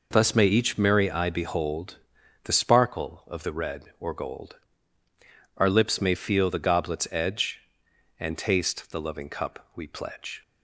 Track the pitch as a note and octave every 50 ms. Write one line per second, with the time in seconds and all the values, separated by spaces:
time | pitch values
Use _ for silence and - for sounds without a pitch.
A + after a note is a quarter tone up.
0 | _ _ - A2 A2 - - A#2 G#2 F#2+ G2 A#2+ B2 - - - G2+ G2+ G#2 G#2
1 | G2 F#2+ - E2 F2 F2 E2 E2+ E2+ - - F2 D#2 D2+ D2+ D#2+ F#2 G#2 - _
2 | _ _ _ _ _ _ _ _ _ - - - - - A#2 B2 B2 - - E2+
3 | D2 C#2 D#2 - _ - D#2 D#2 - E2+ D2+ D#2+ E2 D2+ C#2 C#2+ - - - _
4 | - E2+ D#2 - D2 C2 C2 - D#2 - - _ _ _ _ _ _ _ _ _
5 | _ _ _ _ - - - - - _ _ - G2 F#2+ F#2+ A2 G#2+ - - -
6 | G2 F#2+ F2+ - - - G2+ F#2+ F#2+ F#2 E2+ E2+ - F#2+ F2 E2+ E2+ F2+ E2+ -
7 | - - F#2 E2 E2 F#2+ G#2 - - - - - _ _ _ _ _ _ _ _
8 | _ _ _ _ F2+ D#2+ D#2+ - - - F#2+ F2+ E2+ - - - - _ - E2
9 | D#2 D#2+ D#2 D2+ C#2+ C#2 - - E2 D2 _ - _ _ _ - D#2+ D2+ - -
10 | - - - - - - - - _ _ _ _